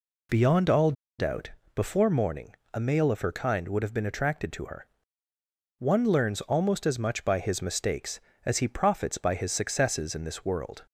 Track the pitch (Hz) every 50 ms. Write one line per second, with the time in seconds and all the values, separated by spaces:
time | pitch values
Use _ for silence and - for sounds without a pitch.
0 | _ _ _ _ _ _ 120 113 120 131 160 185 185 165 123 143 160 160 143 _
1 | _ _ _ - 98 73 62 57 - - - _ _ _ _ - 104 - - 185
2 | 214 220 175 127 107 87 78 69 58 - - _ _ _ - 113 117 127 147 156
3 | 160 143 110 - - 90 - - - 127 113 92 85 92 98 104 110 104 117 117
4 | 107 104 - - 139 147 151 - - 80 - - 73 - - - - _ _ _
5 | _ _ _ _ _ _ _ _ _ _ _ _ _ _ _ _ 123 135 180 226
6 | 247 226 180 147 120 107 104 - - - 127 156 185 202 196 - - 156 131 120
7 | 110 113 - - - - 95 92 - 107 92 - 92 90 - - - 107 80 69
8 | - - - - _ _ _ _ _ 131 117 - 127 117 _ - - 202 196 -
9 | - - - - - 90 95 95 104 90 - - - - - - 139 120 - -
10 | 78 80 - 80 80 80 - - - 95 92 82 65 - - - - _